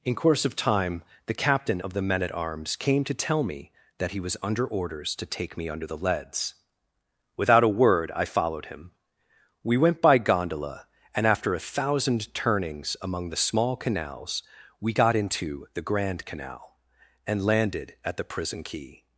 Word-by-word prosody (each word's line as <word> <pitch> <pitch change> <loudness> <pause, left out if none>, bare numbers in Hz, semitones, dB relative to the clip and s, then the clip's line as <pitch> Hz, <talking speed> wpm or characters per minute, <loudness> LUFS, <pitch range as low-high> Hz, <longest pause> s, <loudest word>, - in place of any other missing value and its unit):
In 125 -1 -1
course 155 -1 +4
of 130 - -1
time 90 -5 0 0.2
the - - -1
captain 140 -9 +1
of 90 +1 -7
the 100 0 -2
men 95 -1 +1
at 90 - -3
arms 80 -2 -4
came 140 0 +2
to 140 0 -3
tell 155 +4 +1
me 70 - -7 0.3
that 90 -1 -3
he 100 - -4
was 90 -1 -2
under 110 +5 0
orders 90 - -4
to - - -7
take - - -6
me 80 -1 -5
under 80 +1 -7
the 80 - -7
Leads. 90 +2 -2 0.8
Without 115 -1 +7
a 105 -3 +3
word 85 -10 +5
I - - 0
followed - - -2
him. 85 +4 -15 0.7
We 120 +2 +3
went 165 +4 +4
by 135 - +9
gondola, 80 - -1 0.3
and - - +3
after - - +3
a - - -2
thousand 135 -5 -1
turnings 85 -10 -1
among 90 -2 -5
the 80 - -9
small 115 +9 +2
canals 80 - -4 0.4
we 110 +2 -1
got 115 +1 +5
into 85 -8 -2
the - - -5
Grand 100 -3 -2
Canal, 65 -5 -12 0.5
and 100 -2 -1
landed 110 -1 +1
at - - -4
the - - -4
prison - - -5
quay. 65 -2 -11
100 Hz, 180 wpm, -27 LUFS, 85-120 Hz, 0.8 s, by